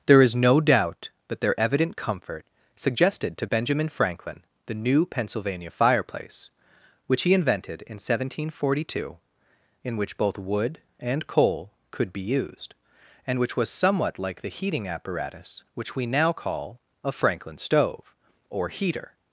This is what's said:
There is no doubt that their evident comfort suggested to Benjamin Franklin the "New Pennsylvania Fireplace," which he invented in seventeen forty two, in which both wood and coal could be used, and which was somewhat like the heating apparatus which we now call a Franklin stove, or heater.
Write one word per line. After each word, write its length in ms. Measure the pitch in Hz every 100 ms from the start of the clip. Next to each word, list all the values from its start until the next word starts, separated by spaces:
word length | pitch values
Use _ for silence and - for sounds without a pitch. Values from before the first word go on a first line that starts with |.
| -
There 140 | 139
is 140 | 127
no 240 | 120 123 139
doubt 520 | 151 120 87 - - _ _
that 140 | 113
their 160 | 107 -
evident 360 | 113 139 165
comfort 480 | - - 95 - 80 - _ _
suggested 640 | _ 139 123 180 - 90 85
to 80 |
Benjamin 460 | 107 113 120 147 156
Franklin 540 | - 98 87 - 76 _ _ -
the 80 |
"New 300 | 107 117 139
Pennsylvania 680 | 180 - 107 113 98 90 85
Fireplace," 800 | - 117 120 90 - - - - _ _ _ _ _ -
which 140 | 131
he 120 | 175
invented 480 | 190 143 101 - 80
in 160 | - 104
seventeen 500 | - 117 131 - 156
forty 380 | - 139 139 156
two, 320 | 98 71 80 _ _ _ _ _ _
in 140 | 123 113
which 200 | 101 -
both 220 | 104 98
wood 400 | 95 104 120 160 _ _
and 260 | 123 143 -
coal 460 | - 117 78 95 _ _
could 220 | - 104
be 80 | 98
used, 540 | 95 135 92 - - - _ _ - _ -
and 140 | 127
which 160 | 123 -
was 120 | 113
somewhat 500 | - 185 202 101 -
like 220 | 95 90
the 140 | 101
heating 320 | - 196 147 98
apparatus 800 | 82 - 87 71 87 - - _
which 220 | - 110 135
we 100 | 120
now 240 | 131 165
call 480 | 165 98 80 76 117 _ _
a 80 | 139
Franklin 480 | - 117 87 - 80
stove, 540 | - 151 113 - _ _ _ _ _
or 200 | 101 87
heater. 460 | - 196 - - _ _